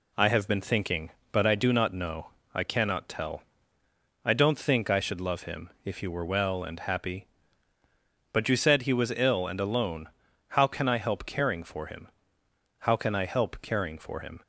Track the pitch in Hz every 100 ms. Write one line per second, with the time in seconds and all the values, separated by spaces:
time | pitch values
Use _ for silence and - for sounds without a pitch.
0 | _ - 104 113 98 101 - 113 - 82
1 | 80 - _ 107 104 104 123 120 113 92
2 | 85 80 - _ _ 95 92 123 104 92
3 | - - 78 80 _ _ _ _ _ _
4 | _ _ - 117 147 147 - 123 104 98
5 | - 87 90 87 - 82 85 _ - 92
6 | 95 85 85 98 98 92 85 82 - 92
7 | 92 90 - _ _ _ _ _ _ _
8 | _ _ _ 113 113 127 156 147 127 123
9 | 117 120 127 101 90 92 101 120 101 80
10 | 80 _ _ _ _ - 139 - 135 120
11 | 117 104 - - 139 85 80 78 78 82
12 | 80 _ _ _ _ _ _ _ - 113
13 | 113 104 92 127 110 - - 107 87 78
14 | - - - -